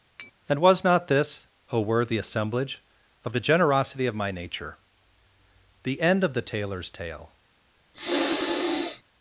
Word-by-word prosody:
And 145 0 +1
was 185 +1 +7
not 175 -1 +4
this, 150 +1 +1 0.2
O 115 - +1
worthy 115 +1 +1
assemblage, 120 +6 -3 0.4
of - - -6
the 125 - 0
generosity 140 -4 +3
of 120 -3 -1
my 100 -2 -2
nature? 90 -1 -9 1.1
The 130 +5 -3
End 185 +4 +4
of 175 -8 +1
the 120 - -1
Tailor's 100 -4 -5
Tale. 80 -3 -12
125 Hz, 125 wpm, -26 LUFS, 105-150 Hz, 1.1 s, was